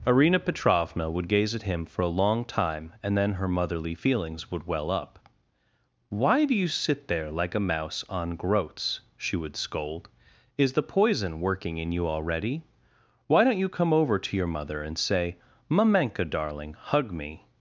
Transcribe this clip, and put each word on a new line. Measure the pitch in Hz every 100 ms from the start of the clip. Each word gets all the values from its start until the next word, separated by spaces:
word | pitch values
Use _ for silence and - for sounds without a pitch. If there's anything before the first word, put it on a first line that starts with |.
| -
Arina | 127 156 180
Petrovna | 180 165 120 87 85 90 80
would | 85 87
gaze | 104 104
at | 113
him | 101 85
for | 80 -
a | 87 87
long | 101 113
time, | 120 - 87 78 82 -
and | 101
then | 101 101
her | 95 92
motherly | 90 87 85 82
feelings | 85 135 120 82 80 -
would | 87
well | 80 78 78
up: | 92 71 - _ _ _ _ _ _ _ _ _
"Why | 101 135 262
do | 294
you | 220 175
sit | - - 139 -
there | 82 78
like | 78 87
a | 107
mouse | 95 80 78 - -
on | 95 85 82
groats?" | 90 104 80 - - - _ _
she | -
would | 85 78 73
scold. | - 82 76 80 - _ _ _ _
"Is | - 135
the | 131
poison | - 190 220 151 95 80
working | 92 95 87 82
in | 82
you | 87 85
already? | 78 80 82 107 151 - _ _ _ _ _
Why | _ 160
don't | 247 196
you | 190
come | - 170
over | 160 147 101
to | - 98
your |
mother | 85 78 73 76
and | 78 78
say: | - 95 87 - _ _ _
'Mamenka | 175 220 202 127 - 80
darling, | 80 76 73 76
hug | 78 - 147 120
me?'" | 82 73 80 _ _